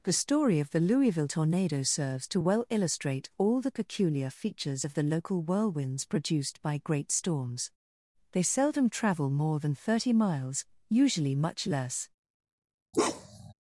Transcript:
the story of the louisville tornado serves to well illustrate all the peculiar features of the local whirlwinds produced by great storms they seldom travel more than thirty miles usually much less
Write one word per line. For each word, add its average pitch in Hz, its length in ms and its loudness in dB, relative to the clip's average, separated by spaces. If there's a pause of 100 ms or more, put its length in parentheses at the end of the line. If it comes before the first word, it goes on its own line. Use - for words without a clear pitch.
the 180 100 0
story 277 460 2
of 147 120 -2
the 165 80 2
louisville 175 500 2
tornado 156 560 0
serves 131 460 -4
to 196 100 -2
well 190 320 2
illustrate 151 720 -2
all 226 220 2
the 262 100 -4
peculiar 156 580 -2
features 143 560 -6
of 143 100 -6
the 151 100 0
local 165 380 0
whirlwinds 156 640 -2
produced 151 580 -2
by 147 180 -2
great 143 300 -2
storms 127 640 -4 (600)
they 185 100 2
seldom 269 480 2
travel 156 400 0
more 151 300 0
than 147 140 -2
thirty 226 380 0
miles 151 540 0 (240)
usually 214 440 4
much 147 320 -2
less 131 440 -4 (1600)